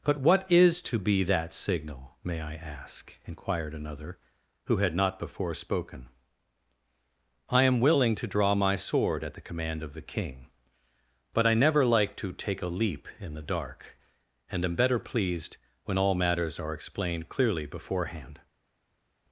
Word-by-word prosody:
"But 145 0 +2
what 190 +6 +4
is 175 0 +8
to 120 - -1
be 100 -1 +2
that 85 -3 0
signal, 75 -5 -3
may 85 -2 -4
I 80 0 -7
ask?" 75 -2 -11
inquired 80 -2 -4
another, 75 0 -9 0.5
who - - +1
had 95 -4 +1
not 95 0 +1
before - - -5
spoken. 65 -1 -5 1.4
"I 125 +1 +6
am 130 -2 +4
willing 125 -3 +5
to - - -5
draw 100 -1 +2
my 100 0 +2
sword - - 0
at - - -7
the - - -15
command 80 -2 -5
of 75 -3 -9
the 80 - -10
King, 75 - -7 0.8
but 115 - +3
I 115 - +6
never 145 +4 +5
like 115 -4 +3
to 95 -3 -5
take 100 0 -4
a - - -1
leap 90 -3 -2
in 80 -6 -9
the 75 - -9
dark, - - -6 0.5
and 90 0 -1
am 85 -1 -2
better 125 +3 +4
pleased 90 -9 -3 0.3
when 95 - -1
all 95 0 +3
matters 85 -2 0
are 80 0 -4
explained 85 +1 -4
clearly 105 - 0
beforehand." - - -6
95 Hz, 160 wpm, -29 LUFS, 80-115 Hz, 1.4 s, is